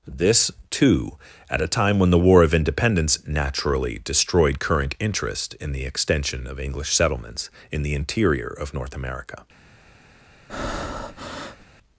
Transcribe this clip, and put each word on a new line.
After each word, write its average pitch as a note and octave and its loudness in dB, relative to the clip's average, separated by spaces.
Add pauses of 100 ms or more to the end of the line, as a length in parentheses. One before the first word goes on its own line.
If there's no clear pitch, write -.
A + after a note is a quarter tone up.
This, E2 2 (180)
too, F2+ 2 (320)
at - -2
a E2 0
time G2+ 2
when F#2 6
the F2 6
war F2+ 8
of D#2 4
independence E2 0
naturally C#2 -2
destroyed - 2
current C#2 -2
interest D#2+ -6
in D2+ -8
the C2+ -6
extension C2+ -2
of C2+ -10
English C#2 -6
settlements B1 -2 (220)
in D2+ -4
the D2 -2
interior C#2+ 0
of C2+ -10
North C2+ -8
America. C2 -10 (2500)